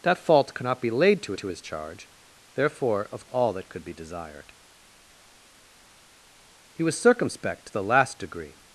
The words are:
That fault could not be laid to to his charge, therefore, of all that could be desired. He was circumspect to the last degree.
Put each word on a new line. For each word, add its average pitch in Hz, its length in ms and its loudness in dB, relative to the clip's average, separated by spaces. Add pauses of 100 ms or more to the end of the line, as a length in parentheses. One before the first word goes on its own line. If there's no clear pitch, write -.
That 180 140 2
fault 147 360 4
could - 100 -8
not 127 180 -2
be 120 80 -2
laid 160 340 4
to 104 140 -6
to 104 100 -8
his 87 140 -8
charge, 80 480 -12 (460)
therefore, 123 560 0
of - 160 -14
all 123 280 0
that 92 160 -10
could 82 160 -14
be 85 80 -12
desired. 80 600 -14 (2250)
He 165 100 -4
was 160 160 0
circumspect - 680 0
to - 60 -20
the 104 100 -4
last 123 340 4
degree. 80 400 -12 (180)